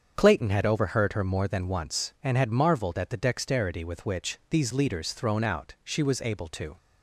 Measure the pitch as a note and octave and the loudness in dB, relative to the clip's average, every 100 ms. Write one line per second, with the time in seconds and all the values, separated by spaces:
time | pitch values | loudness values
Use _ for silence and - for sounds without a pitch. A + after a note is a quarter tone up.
0 | _ - G3+ G#3 A2 G2+ G#2 A2 G2+ A2+ | _ 6 6 6 2 2 2 2 2 2
1 | G2+ G#2+ F#2 F#2 G2 G2 F#2 F#2 D2+ - | 2 0 0 0 0 -2 -2 -4 -4 -6
2 | - _ C3+ B2 B2 A#2 D#3+ D3 G2 F2+ | -6 _ -2 0 2 2 2 2 0 -2
3 | F2+ A2+ B2+ - - C3 F#2+ E2+ E2 E2+ | -4 -2 -2 -2 -2 0 0 -4 -6 -6
4 | A2 F2+ - - _ D#3+ A#2+ B2+ C#3+ F2+ | -4 -4 -4 -10 _ 0 2 0 0 -2
5 | D#2 - A2+ G#2+ A2+ D#2+ - - - - | -6 -4 -2 0 0 -4 -8 -20 -6 -2
6 | C#3 C3 A#2 G#2 E2+ - D#2+ - _ _ | 0 0 -2 -4 -8 -8 -10 -10 _ _